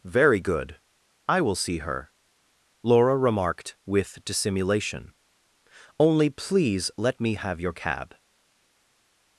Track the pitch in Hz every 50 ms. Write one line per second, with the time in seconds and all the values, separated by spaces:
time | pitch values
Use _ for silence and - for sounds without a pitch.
0 | _ 92 85 120 143 147 117 98 82 98 85 73 65 65 78 _ _ _ _ _
1 | _ _ _ _ _ - 160 190 165 110 92 - - - 87 80 73 76 65 67
2 | 69 _ _ _ _ _ _ _ _ _ _ _ _ _ _ _ - 113 120 120
3 | 120 131 135 135 127 123 110 101 92 85 82 - - - - _ _ 98 98 101
4 | 92 - - - _ - 98 - - 107 95 95 92 92 104 107 - - - 65
5 | 57 - _ _ _ _ _ _ _ _ _ _ _ _ _ - - - _ -
6 | 147 160 160 156 151 147 - - - - 190 196 165 117 98 92 85 - _ -
7 | 107 127 127 _ 117 113 107 95 - 98 87 82 85 90 85 - - 85 67 65
8 | 65 - - _ _ _ _ _ _ _ _ _ _ _ _ _ _ _ _ _
9 | _ _ _ _ _ _ _